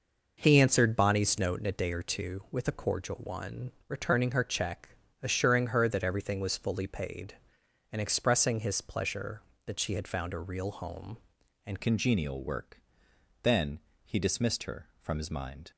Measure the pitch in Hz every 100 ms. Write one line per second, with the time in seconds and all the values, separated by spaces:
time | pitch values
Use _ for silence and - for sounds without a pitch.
0 | _ _ _ _ 156 143 131 - 117 113
1 | 101 104 104 - 90 90 101 - 87 85
2 | - - 92 95 - 131 - - - 92
3 | - 92 - 92 95 113 123 _ _ -
4 | - 123 123 127 120 - 87 85 - -
5 | _ _ 127 - 127 123 120 120 117 98
6 | 92 98 - 98 95 - - 98 95 -
7 | 98 92 98 - _ _ _ _ _ 107
8 | 104 - - 123 135 113 107 - - -
9 | 98 101 101 107 _ _ - 104 - 101
10 | 92 92 87 87 90 92 98 - 85 82
11 | 95 113 _ _ _ _ - 98 120 110
12 | 127 104 73 67 67 64 - - _ _
13 | _ _ _ _ 120 110 73 76 _ _
14 | _ 104 98 - 117 - - - - _
15 | - 76 76 76 65 71 85